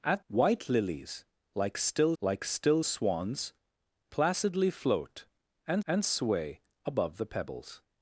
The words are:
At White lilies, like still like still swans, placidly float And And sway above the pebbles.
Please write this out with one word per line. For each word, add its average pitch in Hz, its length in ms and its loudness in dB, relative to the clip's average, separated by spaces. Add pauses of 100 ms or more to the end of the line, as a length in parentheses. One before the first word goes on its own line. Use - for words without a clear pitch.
At 180 240 0
White 139 420 2
lilies, 92 560 -2 (300)
like 101 240 -2
still 160 420 2
like 98 240 0
still 156 400 2
swans, 98 680 -2 (580)
placidly 185 600 0
float 95 540 -2 (420)
And 196 200 -2
And 190 180 0
sway 87 560 -2 (240)
above 95 340 -2
the 110 100 -4
pebbles. 69 560 -8 (180)